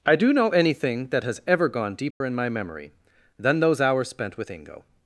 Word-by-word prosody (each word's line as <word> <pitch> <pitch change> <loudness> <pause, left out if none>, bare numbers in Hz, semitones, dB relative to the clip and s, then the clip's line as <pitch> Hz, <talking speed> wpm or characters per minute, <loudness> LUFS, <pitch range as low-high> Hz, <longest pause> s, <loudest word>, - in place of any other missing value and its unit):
I 155 - +6
do 235 - +4
know 235 -6 +4
anything 140 - +1
that - - -1
has 120 -2 -6
ever 175 -2 +3
gone 110 -6 -4
deeper 135 +4 -6
in 130 - -4
my 125 0 -2
memory 80 -10 -8 0.5
than 135 +5 +2
those 160 -2 +3
hours 130 -2 +1
spent - - -8
with - - -9
Ingo. - - -16
135 Hz, 215 wpm, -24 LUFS, 120-160 Hz, 0.5 s, I